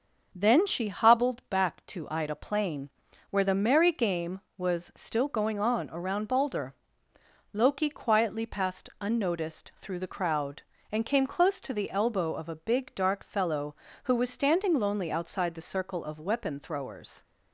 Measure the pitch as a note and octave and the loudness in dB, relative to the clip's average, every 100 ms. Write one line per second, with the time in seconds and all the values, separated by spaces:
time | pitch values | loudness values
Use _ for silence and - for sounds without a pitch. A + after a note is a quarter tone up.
0 | _ _ _ F3 G#3 C4+ G4+ - G#3+ F3+ | _ _ _ 0 6 6 4 0 -4 4
1 | A3+ A#3 B3 A#3 _ F#3+ F#3 - - F3+ | 6 6 4 -2 _ 0 0 -2 -10 -8
2 | D3 D#3+ D3 D3 - G#3 G3+ D3 C#3+ _ | -4 -4 -2 -6 -2 -2 -2 -4 -8 _
3 | _ - _ G3 G3 G3 G#3+ D4 F4 - | _ -20 _ 0 2 2 4 6 4 2
4 | A3 F3 E3+ F#3 _ - F3+ F3 - - | 0 0 -4 -8 _ -4 0 0 -4 -16
5 | - A3+ C#4+ A3+ G#3+ G#3 G#3+ A#3 D#3 E3 | -4 0 0 0 -2 0 0 0 -2 -6
6 | F#3 G3+ G#3+ C4 C#4+ E3+ C3 - _ _ | -4 -4 0 0 0 -2 -6 -10 _ _
7 | _ _ _ _ _ G3+ B3 C#4+ D4 - | _ _ _ _ _ 2 2 2 -4 -2
8 | - G#3+ A3+ A3 A3+ - F#3 - - - | 2 4 4 -2 -6 -2 -2 -4 -18 -8
9 | G3+ A#3 F#3+ E3 D#3+ - - _ - F3+ | -2 0 0 -2 -4 -6 -18 _ -8 -6
10 | F3+ - F3+ D3+ C#3+ C#3+ _ _ _ A3 | -6 -2 0 0 -2 -8 _ _ _ -4
11 | A3+ C#4 C4+ - F4+ G4 - G#3 G3 F#3+ | 0 0 0 2 2 2 -6 -4 -2 0
12 | A#3 G3+ E3 D3+ D#3+ D#3+ - B3 B3+ - | 0 0 -2 -4 -6 -8 -2 -2 -2 -2
13 | F#3 G3 - G3+ F3+ D3 D3 - - - | 0 -2 -4 -2 0 0 -4 -10 -20 -10
14 | - A#3+ B3 - C#4 F4 F#4+ D4+ G3+ G3+ | 0 0 0 0 2 2 2 2 2 0
15 | F3 C#3 B3+ - F3 E3 - F#3+ F#3 F3 | -2 -4 -4 -2 -2 -4 -4 -4 -4 -6
16 | D3+ D#3 D#3+ A#3 E3+ C#3 - D3 B2+ F#2+ | -6 -8 -4 -2 -2 -6 -6 -6 -6 -10
17 | - - _ _ _ | -14 -18 _ _ _